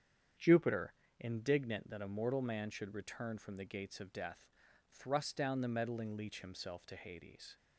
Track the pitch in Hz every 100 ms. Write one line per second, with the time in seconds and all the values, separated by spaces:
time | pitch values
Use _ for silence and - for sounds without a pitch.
0 | _ _ _ _ - 170 127 101 85 _
1 | _ _ 117 113 117 147 123 104 - 107
2 | 98 104 117 135 123 107 107 - 101 101
3 | - - 117 110 - 95 95 101 98 -
4 | 95 - 87 - - _ - - _ -
5 | 131 143 147 - 135 131 123 117 117 117
6 | 110 107 107 - 95 92 95 87 - 92
7 | 98 85 - - - - _